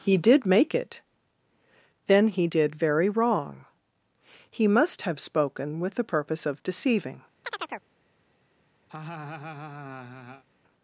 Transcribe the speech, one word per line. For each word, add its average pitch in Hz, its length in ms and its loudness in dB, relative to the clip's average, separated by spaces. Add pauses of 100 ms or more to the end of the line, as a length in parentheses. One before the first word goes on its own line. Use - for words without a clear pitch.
"He 190 160 2
did 240 300 6
make 233 260 4
it." - 280 -4 (1040)
"Then 202 220 6
he 175 180 0
did 156 280 2
very 160 360 2
wrong. 170 560 -2 (840)
He - 160 0
must 220 360 2
have 160 180 -6
spoken 147 640 -4
with 185 140 -6
the 233 120 -4
purpose 156 380 -4
of 139 180 -6
deceiving." 180 580 -2 (3500)